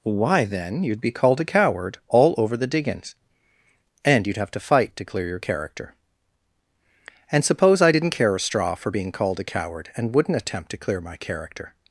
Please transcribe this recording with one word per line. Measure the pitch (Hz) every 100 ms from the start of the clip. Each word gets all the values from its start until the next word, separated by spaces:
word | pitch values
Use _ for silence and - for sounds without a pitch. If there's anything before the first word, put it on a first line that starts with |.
"Why, | 113 104 117 185
then, | 104 98 85 123
you'd | 165 110
be | 120
called | - 127 131
a |
coward | 160 202 190 90 92 - _
all | 117 151 -
over | 110 117
the | 131
diggin's, | 156 143 85 - _ _ _ _ _ _ _ _ _
and | - 127
you'd | 98 101
have | 101
to | 104
fight | - 143 104
to | -
clear | 98 104 90
your | 90
character." | - 82 76 - - _ _ _ _ _ _ _ _ _ _ _ - _ _
"And | 147
suppose | - - 190 190
I | 165
didn't | 156 165
care | - 113
a | 92
straw | - 107 87
for | 87 -
being | 101 95
called | - 98 92
a |
coward, | 95 90 85 82 - -
and | 117
wouldn't | 135 165 143
attempt | - 95 82
to | 101
clear | - 95
my | 82 80
character?" | - 82 80 - - _ _